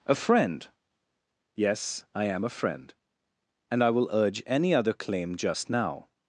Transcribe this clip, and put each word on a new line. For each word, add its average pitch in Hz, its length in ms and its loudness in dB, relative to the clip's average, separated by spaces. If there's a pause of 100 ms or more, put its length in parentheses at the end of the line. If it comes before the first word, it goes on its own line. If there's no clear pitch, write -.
"A 139 100 4
friend! 123 520 2 (880)
Yes, - 500 -2 (100)
I 104 100 -2
am 98 180 -2
a 120 60 -2
friend; 67 440 -6 (760)
and 123 140 2
I 117 60 4
will 120 220 2
urge 104 340 2
any 160 280 0
other 113 200 2
claim 90 440 -4
just 87 340 -4
now. 104 400 -4 (180)